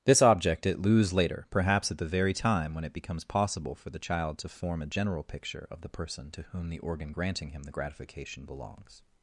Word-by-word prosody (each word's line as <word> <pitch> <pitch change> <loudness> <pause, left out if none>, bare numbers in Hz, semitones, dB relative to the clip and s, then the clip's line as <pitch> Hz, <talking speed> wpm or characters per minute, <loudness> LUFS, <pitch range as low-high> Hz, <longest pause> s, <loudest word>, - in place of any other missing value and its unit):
This 135 0 +10
object 90 -6 +6
it 95 -2 +1
lose 105 -1 +6
later, 90 -3 +2
perhaps 100 +1 +3
at - - -7
the 85 - -3
very 95 +3 +2
time 90 -9 +1
when 80 0 -6
it 75 - -8
becomes 80 -2 -7
possible 100 +5 -1
for - - -14
the - - -10
child 80 -3 -3
to - - -7
form 85 -2 -5
a 75 - -7
general 95 0 -1
picture - - -9
of - - -14
the - - -12
person 70 +4 -9
to - - -11
whom 85 -2 -7
the 80 - -7
organ 80 -3 -6
granting 85 -1 -4
him 75 -3 -13
the 70 - -14
gratification 75 +2 -9
belongs. 65 -2 -15
85 Hz, 220 wpm, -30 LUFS, 75-95 Hz, -, This